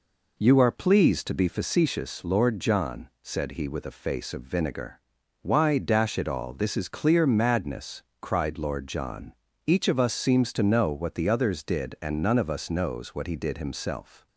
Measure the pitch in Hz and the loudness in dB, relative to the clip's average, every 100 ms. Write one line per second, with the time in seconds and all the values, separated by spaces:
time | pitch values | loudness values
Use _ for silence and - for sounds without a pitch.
0 | _ _ _ _ 107 135 123 - 180 208 | _ _ _ _ 6 6 6 2 4 6
1 | 156 78 - 76 90 - 95 180 160 - | 6 4 -2 0 0 0 0 2 2 -2
2 | 69 - 87 98 123 104 113 101 73 58 | -8 -8 -2 2 2 0 0 0 0 -6
3 | - _ - - 69 67 71 73 69 - | -14 _ -8 -6 -4 -4 -4 -4 -8 -8
4 | 80 65 - 73 62 87 76 64 62 - | -6 -4 -6 -10 -4 -2 -2 -4 -12 -14
5 | _ _ _ _ 87 127 156 143 87 110 | _ _ _ _ -2 0 2 0 2 2
6 | 110 - 76 65 62 67 107 95 90 - | 2 -2 -4 -4 -6 -4 -2 -2 -6 -2
7 | 151 170 156 107 120 120 71 62 - - | 2 4 4 4 2 0 -2 -8 -10 -18
8 | _ _ - 90 78 76 73 71 69 80 | _ _ -4 -2 -2 -2 -4 -4 -6 -6
9 | 65 53 - _ _ _ - 185 - 131 | -6 -8 -14 _ _ _ 0 2 2 2
10 | 120 - - 127 120 - 101 117 90 73 | 0 0 2 4 2 2 2 4 2 0
11 | 82 - 85 120 120 87 - 80 64 - | -4 -2 0 2 0 -2 -2 -4 -4 -8
12 | 76 76 92 123 80 73 - 85 85 60 | -4 -2 2 0 0 -4 -2 -2 -2 -4
13 | 64 73 71 76 78 78 73 67 - 64 | -8 -8 -6 -4 -4 -4 -6 -6 -6 -6
14 | - - _ | -10 -20 _